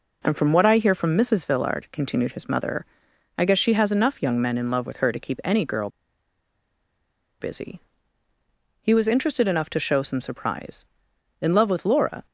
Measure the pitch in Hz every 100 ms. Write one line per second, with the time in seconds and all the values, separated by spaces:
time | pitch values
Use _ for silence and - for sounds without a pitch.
0 | _ _ 151 151 147 165 208 220 214 190
1 | 165 165 247 196 - 131 - - - -
2 | 135 131 123 - - 127 - 127 - _
3 | _ _ _ - 180 196 - 220 208 202
4 | 233 - 139 120 123 120 120 123 127 -
5 | 127 107 - 131 - 214 143 110 104 _
6 | _ _ _ _ _ _ _ _ _ _
7 | _ _ _ _ - - - - _ _
8 | _ _ _ _ _ _ _ _ - 226
9 | 214 247 311 - 208 170 151 156 - 139
10 | 135 131 - 127 117 80 - - - _
11 | _ _ _ _ 165 185 220 180 185 277
12 | - - _